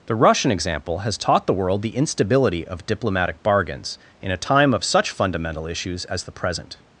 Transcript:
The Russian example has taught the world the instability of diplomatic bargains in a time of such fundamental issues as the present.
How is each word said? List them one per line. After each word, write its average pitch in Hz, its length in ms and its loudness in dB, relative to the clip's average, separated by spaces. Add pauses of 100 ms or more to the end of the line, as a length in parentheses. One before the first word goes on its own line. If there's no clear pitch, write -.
The 117 80 0
Russian 156 360 4
example 82 480 -2
has 95 160 -4
taught 156 300 2
the 147 80 2
world 95 300 0
the 110 120 -4
instability 117 720 0
of - 200 -10
diplomatic 95 560 -2
bargains 87 560 0 (200)
in 95 120 -4
a 90 60 0
time 139 360 4
of 98 100 0
such - 280 0
fundamental 82 560 -2
issues 87 380 -6
as 92 180 -6
the - 80 -14
present. - 460 -6 (240)